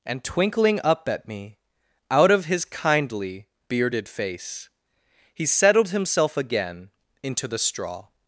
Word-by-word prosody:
And 125 +1 -7
twinkling 215 +3 +1
up 160 +1 +1
at - - -5
me 105 -1 -13 0.5
out 190 - +6
of 200 -3 +4
his 175 +1 -1
kindly 110 - -2 0.2
bearded 120 -3 -2
face, 90 -2 -8 0.6
he 160 - -6
settled 200 +7 +5
himself 175 -6 0
again 95 -9 -4 0.3
into 135 -2 -4
the 115 0 -6
straw. - - -3
140 Hz, 130 wpm, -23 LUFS, -, 0.6 s, out